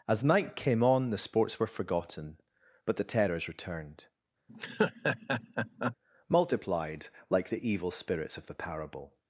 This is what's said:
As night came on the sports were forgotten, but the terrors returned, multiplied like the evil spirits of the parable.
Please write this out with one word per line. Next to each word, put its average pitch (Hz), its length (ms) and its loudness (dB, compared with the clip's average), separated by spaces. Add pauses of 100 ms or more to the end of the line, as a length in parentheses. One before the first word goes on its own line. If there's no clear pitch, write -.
As 110 160 4
night 175 320 4
came 117 260 2
on 127 300 4
the 104 60 0
sports - 420 0
were 110 80 2
forgotten, 85 720 -4 (460)
but 110 100 2
the - 80 0
terrors 92 440 2
returned, 80 600 -10 (2250)
multiplied 90 840 0 (200)
like 92 220 2
the 117 180 -2
evil 90 220 0
spirits 80 480 -2
of - 80 -16
the 82 80 -14
parable. 76 600 -10 (140)